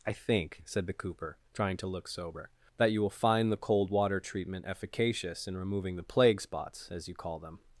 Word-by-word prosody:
"I - - 0
think," - - 0
said - - -2
the - - -3
cooper, - - -8 0.2
trying 100 -3 0
to 95 - -6
look 95 -2 -6
sober, 85 -2 -8 0.3
"that 115 -2 +6
you 105 0 +2
will 100 -1 +1
find 110 -1 +4
the 105 - +1
cold 100 -3 +2
water 100 -1 +3
treatment 95 -1 -6
efficacious 110 -8 -2
in 95 - -5
removing 95 0 -3
the 85 - -8
plague 115 -2 +6
spots, - - -8
as 85 -2 -8
you 90 - -9
call 85 -2 -7
them." 80 +1 -15
95 Hz, 210 wpm, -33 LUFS, 90-105 Hz, 0.3 s, that